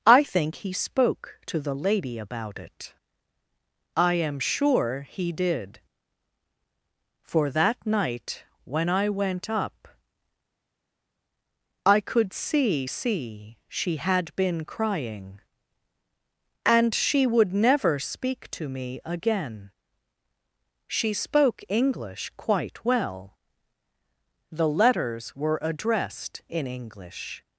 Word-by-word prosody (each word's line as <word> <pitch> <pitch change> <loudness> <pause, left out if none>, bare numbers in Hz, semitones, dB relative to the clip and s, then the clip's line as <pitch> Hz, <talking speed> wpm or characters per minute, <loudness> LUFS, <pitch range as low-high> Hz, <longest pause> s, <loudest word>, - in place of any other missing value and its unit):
I 245 +6 +11
think 170 - -2
he 190 - -3
spoke 235 +6 0
to 160 - -2
the 140 -2 -3
lady 155 - 0
about 110 -1 -7
it. - - -13 1.0
I 175 0 +4
am 155 -5 -1
sure 140 - +2
he 175 +1 -4
did, 165 - -2 1.4
for 150 -4 +1
that 160 - +3
night 200 - -2 0.2
when 160 +5 -1
I 195 +3 +2
went 195 -2 -2
up, 220 0 -3 2.0
I 205 +1 +7
could 220 -2 +1
see 205 - +1
see 115 - -4
she 170 -4 -2
had 185 0 0
been 175 -4 0
crying, 115 - -4 1.2
and 230 -1 +6
she 275 -2 +4
would 225 -6 +4
never 205 - +4
speak 255 - -4
to 155 -4 -5
me 130 -1 -7
again. 165 - -3 1.2
She 220 - 0
spoke 270 +3 +2
English 250 +7 -1
quite - - -2
well. 95 - -1 1.1
The 160 0 +1
letters 150 - +2
were 155 +2 0
addressed 200 +8 -2
in 160 -5 -3
English. 110 -8 -9
170 Hz, 105 wpm, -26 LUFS, 130-215 Hz, 2.0 s, I